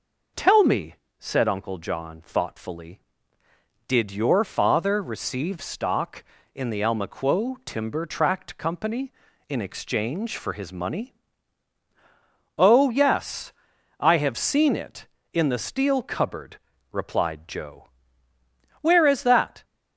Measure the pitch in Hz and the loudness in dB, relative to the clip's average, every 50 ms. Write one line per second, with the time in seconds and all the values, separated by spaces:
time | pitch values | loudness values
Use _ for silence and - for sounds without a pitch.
0 | _ _ _ _ _ _ _ - - 415 440 427 381 240 139 104 80 80 - _ | _ _ _ _ _ _ _ 0 4 6 6 6 6 6 2 2 -2 -8 -16 _
1 | _ _ _ _ - - - 143 113 110 98 95 - 98 95 87 80 104 90 82 | _ _ _ _ -14 -2 0 2 2 2 0 -2 -4 -8 -10 -8 -4 -6 -6 -6
2 | 82 82 80 80 76 - - 104 87 - _ - - 92 87 85 82 82 92 _ | -6 -10 -14 -16 -20 -2 -2 -2 -2 -2 _ -12 -10 -10 -10 -10 -12 -16 -18 _
3 | _ _ _ _ _ _ _ _ _ _ _ _ _ _ _ _ _ - 131 120 | _ _ _ _ _ _ _ _ _ _ _ _ _ _ _ _ _ 0 0 0
4 | 110 98 98 101 110 123 170 196 220 - - - 104 107 123 - 156 196 202 208 | 0 0 -2 -2 2 2 2 2 0 -2 0 0 2 4 2 2 2 0 -2 -2
5 | 185 131 113 - - - - 127 143 180 196 165 - - - - 117 92 95 123 | -4 -6 -8 -8 -8 -6 -6 -4 -4 -4 -6 -8 -10 -14 -8 -6 -4 -2 -2 -2
6 | 165 - - - _ _ _ _ _ _ _ 139 131 120 110 104 104 113 117 110 | -4 -6 -10 -20 _ _ _ _ _ _ _ -6 -4 -4 -2 0 0 0 0 0
7 | 98 95 - - - 135 156 196 226 262 254 - _ - - 113 110 113 107 156 | -4 -6 -6 -2 0 0 0 0 -2 -4 -6 -10 _ -8 -6 -4 -4 -4 -4 -6
8 | 165 156 - - 165 143 190 - - - - - - 165 175 - - 214 220 254 | -6 -8 -2 0 0 0 0 -2 -6 -20 -16 -6 -4 -4 -4 -4 -6 -4 -4 -4
9 | 269 262 _ _ _ _ _ _ _ _ 143 123 101 92 - - - - 131 107 | -6 -8 _ _ _ _ _ _ _ _ -4 -4 -4 -6 -8 -14 -8 -4 -2 -2
10 | 107 117 147 185 226 220 - - - 101 87 101 98 87 92 90 87 95 131 196 | -2 -2 -4 -4 -6 -6 -8 -6 -6 -6 -6 -6 -8 -8 -6 -6 -4 -4 -4 -6
11 | 247 - _ _ _ _ _ _ _ _ _ _ _ _ _ _ _ _ _ _ | -8 -12 _ _ _ _ _ _ _ _ _ _ _ _ _ _ _ _ _ _
12 | _ _ _ _ _ _ _ _ _ _ _ - 170 202 233 262 285 262 220 269 | _ _ _ _ _ _ _ _ _ _ _ 4 6 6 8 6 6 2 2 2
13 | 285 277 180 95 - - - - - - _ _ _ _ _ _ _ _ _ _ | 2 2 2 0 -4 -8 -12 -12 -14 -16 _ _ _ _ _ _ _ _ _ _
14 | - 156 175 151 147 139 117 - - - - 285 311 302 208 110 76 58 _ - | 2 4 4 4 2 -2 -2 -2 -6 0 2 2 4 4 2 0 -4 -8 _ -20
15 | - _ _ _ _ _ - 170 160 143 127 120 - - - 262 269 285 269 262 | -20 _ _ _ _ _ -2 0 2 2 0 -2 -4 -6 -4 -2 0 0 0 0
16 | - - - - 139 98 - 80 71 67 - - _ _ _ _ _ _ - 98 | -2 -6 -2 -2 -2 -2 -2 -12 -12 -14 -20 -20 _ _ _ _ _ _ -6 -6
17 | 92 - - 107 87 82 80 76 80 - - 87 78 73 71 69 - _ _ _ | -6 0 0 0 0 0 -2 -8 -14 -10 -10 -8 -8 -10 -14 -18 -20 _ _ _
18 | _ _ _ _ _ _ _ _ _ _ _ _ _ _ _ _ - 320 349 349 | _ _ _ _ _ _ _ _ _ _ _ _ _ _ _ _ 0 4 4 6
19 | 320 285 277 - - 247 247 202 110 - _ - _ _ _ _ _ _ _ | 6 4 2 2 4 4 4 4 4 -2 _ -20 _ _ _ _ _ _ _